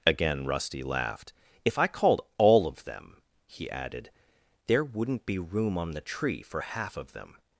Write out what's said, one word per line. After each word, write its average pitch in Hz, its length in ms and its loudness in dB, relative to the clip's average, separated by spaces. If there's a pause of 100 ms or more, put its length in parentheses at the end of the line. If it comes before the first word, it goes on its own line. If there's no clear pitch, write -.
Again 76 440 2
Rusty 69 340 -4
laughed. 64 500 -6 (320)
"If - 140 -2
I 151 80 2
called - 400 2 (140)
all 107 260 8
of 67 200 -8
them," 50 360 -14 (240)
he - 240 -10
added, 65 400 -10 (560)
"there 127 180 4
wouldn't 120 440 -4
be 98 120 -2
room 95 380 -2
on 85 140 -2
the 76 100 -6
tree - 420 -6
for - 220 -6
half - 380 -8
of - 140 -12
them. 50 260 -16 (220)